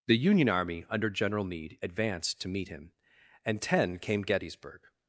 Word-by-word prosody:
The 115 -1 +8
Union 170 - +6
army 85 -3 0
under 110 -1 0
General 100 +1 0
Meade 85 -4 -9
advanced 95 -2 -2
to - - -5
meet 95 -1 -5
him, 80 0 -15 0.5
and 110 -1 -2
ten 90 - +2
came 105 +1 -1
Gettysburg. 95 - -3
100 Hz, 165 wpm, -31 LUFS, 90-110 Hz, 0.5 s, The